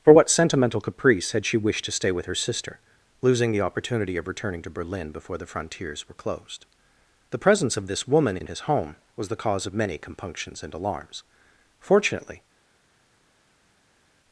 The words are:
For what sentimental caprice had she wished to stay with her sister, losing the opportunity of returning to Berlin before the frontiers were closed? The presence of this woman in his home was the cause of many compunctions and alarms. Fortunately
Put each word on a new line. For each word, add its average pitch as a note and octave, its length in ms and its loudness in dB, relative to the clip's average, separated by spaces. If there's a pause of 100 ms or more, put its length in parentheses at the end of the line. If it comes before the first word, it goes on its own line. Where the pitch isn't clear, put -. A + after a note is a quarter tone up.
For D3+ 120 10
what D3+ 180 10
sentimental C#3 500 2
caprice A2 540 2
had G#2+ 120 0
she - 120 0
wished G#2 280 0
to G#2+ 60 -8
stay F#2+ 220 0
with F2 120 -4
her F2+ 100 -6
sister, - 440 -6 (420)
losing A#2+ 300 4
the G2+ 100 2
opportunity G2 540 -2
of E2+ 140 -4
returning F2+ 320 -6
to F2 80 -12
Berlin E2+ 420 -8
before E2 260 -10
the E2 100 -10
frontiers D#2+ 600 -10
were - 80 -20
closed? - 500 -10 (680)
The B2 80 -6
presence F#3 360 4
of G2 120 -6
this F#2+ 200 -6
woman B2 300 4
in E2+ 100 -10
his F2+ 140 -10
home F#2+ 340 -2 (220)
was G#2+ 100 -6
the G#2 80 -4
cause G2+ 320 -2
of G2 80 -8
many G2+ 240 -2
compunctions - 680 -12
and D#2 120 -12
alarms. E2 480 -6 (560)
Fortunately - 640 0 (1900)